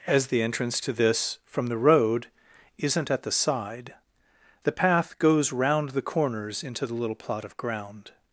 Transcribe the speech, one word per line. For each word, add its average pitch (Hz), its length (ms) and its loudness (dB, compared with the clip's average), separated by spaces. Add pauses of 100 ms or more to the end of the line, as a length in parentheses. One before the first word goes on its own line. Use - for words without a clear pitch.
As 135 200 2
the 120 140 2
entrance 117 400 -2
to 135 120 -4
this 113 440 2 (100)
from 123 200 -4
the 120 100 -4
road 120 500 4 (500)
isn't 147 340 -2
at 131 120 -2
the - 80 -6
side, 120 640 -2 (680)
the - 80 2
path 175 480 2
goes 156 320 4
round 139 380 0
the 131 120 -2
corners 110 600 -4
into 127 240 -6
the 117 60 -6
little 117 220 -2
plot 107 280 -6
of 104 140 -14
ground. 107 540 -8 (220)